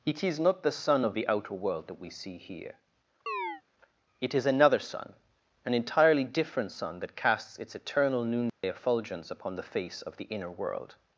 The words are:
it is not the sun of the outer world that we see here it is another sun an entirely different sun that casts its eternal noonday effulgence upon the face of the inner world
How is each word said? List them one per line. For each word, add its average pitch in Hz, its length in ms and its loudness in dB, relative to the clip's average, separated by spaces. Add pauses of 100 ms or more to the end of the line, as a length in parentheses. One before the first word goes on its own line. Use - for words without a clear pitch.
it 151 200 -2
is 165 160 0
not 180 240 2
the 147 80 2
sun 139 340 2
of 104 140 0
the 107 120 0
outer 104 280 0
world 90 320 -2
that 87 120 -12
we 87 120 -12
see 92 260 -12
here - 380 -12 (1400)
it 127 140 -4
is 127 120 0
another 135 340 6
sun - 340 -10 (500)
an 123 100 0
entirely 143 520 6
different 127 460 -2
sun 87 280 -8
that 92 160 -8
casts - 420 0
its - 180 -10
eternal 131 500 0
noonday 117 420 -2
effulgence 101 640 -2
upon 92 240 -8
the - 140 -8
face 92 320 -4
of - 160 -12
the - 80 -10
inner 95 260 -8
world 87 440 -6 (220)